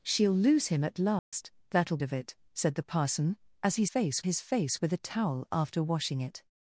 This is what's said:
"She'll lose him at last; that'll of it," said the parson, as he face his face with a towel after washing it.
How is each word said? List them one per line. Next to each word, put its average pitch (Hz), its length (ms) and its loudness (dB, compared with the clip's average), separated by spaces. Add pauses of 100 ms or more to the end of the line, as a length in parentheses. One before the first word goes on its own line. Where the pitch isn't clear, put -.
"She'll 202 300 2
lose 269 340 4
him 147 160 2
at - 160 -4
last; 196 520 -2 (180)
that'll 175 340 2
of 135 100 -4
it," 127 220 -6 (200)
said 147 200 0
the 160 80 -4
parson, 151 540 0 (260)
as 196 140 0
he 214 100 2
face 190 400 -2
his 180 200 -2
face - 400 -2
with 160 100 0
a 175 60 0
towel 151 540 -4
after 160 320 0
washing 156 380 -2
it. - 220 -8 (200)